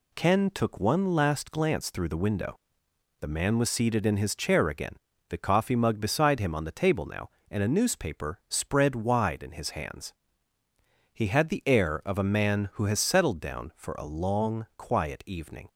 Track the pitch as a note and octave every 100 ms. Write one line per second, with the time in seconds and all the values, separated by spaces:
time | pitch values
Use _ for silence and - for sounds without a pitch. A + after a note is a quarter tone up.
0 | _ - E3 F#3+ G3 - A2 - G2 E3
1 | F#3+ E3 D3 D3 - D#3 D#3 A2 - -
2 | E2+ E2 G2+ G2+ - - _ _ _ _
3 | _ _ D2 D#2 F#2+ A2+ A#2+ - A#2 A2
4 | G#2+ G2+ G#2 - - F#3 E2+ D2 - -
5 | _ _ _ F2 - G2+ - B2 A#2 G#2+
6 | G#2+ - D3+ C3+ F#2 D#2 D#2+ - F#3+ C3+
7 | C#2+ G1+ - _ _ G#2 G2+ E3+ A#3+ -
8 | D#2+ - D2+ F2+ _ - - C#3+ C#3 B2
9 | A2 A#2+ G2 C2+ C2+ D#2 D2+ E2 G#1 -
10 | - _ _ _ _ _ _ _ _ _
11 | _ - G#2+ C3 D#3+ - - B2 E2+ D2+
12 | - G2 G2 G#2 G#2 G2+ G2+ - G#2 G#2
13 | - F#3 E3+ E2 D2+ B1 A#1 _ - -
14 | D2 D#2 F#2 G2+ A2 A2+ A2 - - A2+
15 | D#2 - - F2 D2+ - -